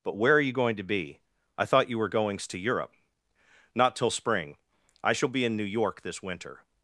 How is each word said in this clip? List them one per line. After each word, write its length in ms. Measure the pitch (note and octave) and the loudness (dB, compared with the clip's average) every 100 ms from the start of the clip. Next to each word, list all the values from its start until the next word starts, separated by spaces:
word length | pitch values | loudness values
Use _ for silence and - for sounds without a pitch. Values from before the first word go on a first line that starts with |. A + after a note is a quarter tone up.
"But 140 | G2+ F#2+ | -6 0
where 180 | A#2+ | 4
are 60 | D3+ | 6
you 120 | C#3 | 4
going 220 | B2 A#2+ G#2 | 0 0 0
to 60 | |
be? 360 | F#2 G2+ D2 - _ _ _ - | -2 -4 -4 -12 _ _ _ -4
I 80 | |
thought 240 | G#2 C3+ B2+ | 2 4 4
you 80 | A2+ | -2
were 120 | A2 | 0
goings 400 | A2+ G#2 G2 - | 0 0 -2 -8
to 100 | F#2 | -6
Europe?" 340 | G2+ G2+ C2+ _ _ _ _ _ _ - _ | -2 -2 -4 _ _ _ _ _ _ -20 _
"Not 220 | A2+ B2 - | 2 2 2
till 140 | A#2 | -2
spring. 460 | - A#2+ G#2 D2 D2 _ _ _ _ | 0 0 -2 -2 -14 _ _ _ _
I 100 | G#2 | -2
shall 160 | A2+ C#3 | 0 0
be 160 | B2+ | 0
in 120 | A#2+ G#2+ | 0 -2
New 80 | |
York 380 | G2+ A2 G#2 - | -2 -2 -2 -4
this 200 | F2+ - | -12 -10
winter." 380 | G2 F2 C#2+ C2+ _ _ | -10 -10 -12 -18 _ _